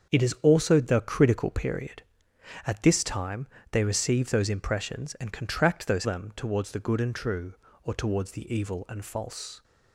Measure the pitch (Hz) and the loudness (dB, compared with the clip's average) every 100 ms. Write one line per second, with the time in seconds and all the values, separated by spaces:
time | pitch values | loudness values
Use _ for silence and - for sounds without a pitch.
0 | _ 139 123 - 151 160 - 156 127 120 | _ 2 2 4 6 6 6 4 6 0
1 | - - 135 110 - - 127 - 139 - | 0 4 4 6 0 -2 -2 -4 -8 -14
2 | _ _ _ _ - - - 107 160 - | _ _ _ _ -18 -8 -6 4 4 4
3 | - 101 92 104 135 - - 113 104 101 | -2 -4 -4 -6 -10 -16 -2 0 2 0
4 | - 123 123 113 101 98 - 104 - - | 2 0 2 0 2 -2 -2 -4 -4 -8
5 | 139 - 110 - 113 - 165 - - 95 | -10 -10 -10 -8 -8 2 2 2 -2 0
6 | 117 90 104 - 117 104 101 104 107 113 | 0 -6 -8 -8 -4 -2 -2 -6 -2 0
7 | 120 117 120 90 90 - _ _ - - | -2 -4 -4 -4 -8 -14 _ _ -8 -4
8 | 113 98 95 - - 113 101 92 - 107 | -2 -2 -2 -10 -6 -4 -4 -6 -8 -12
9 | - 110 - - - - _ _ _ | -8 -8 -8 -12 -14 -16 _ _ _